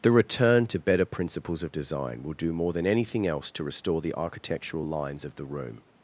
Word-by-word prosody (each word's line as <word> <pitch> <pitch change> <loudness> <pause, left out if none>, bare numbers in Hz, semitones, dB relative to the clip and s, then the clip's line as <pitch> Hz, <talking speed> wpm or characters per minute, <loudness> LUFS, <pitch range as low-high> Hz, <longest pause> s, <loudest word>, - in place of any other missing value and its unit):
The 115 - +8
return 120 0 +7
to 105 -4 -1
better 75 - +4
principles 85 -2 -4
of 85 - -5
design 65 -4 -5
will 75 +2 -6
do 80 +2 -2
more 85 +1 0
than 85 +2 0
anything 110 -1 +2
else 75 -5 -2
to - - -5
restore 80 - -1
the - - -3
architectural 80 -1 -4
lines 75 -2 -4
of - - -11
the - - -10
room. 70 -3 -9
80 Hz, 210 wpm, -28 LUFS, 70-100 Hz, -, The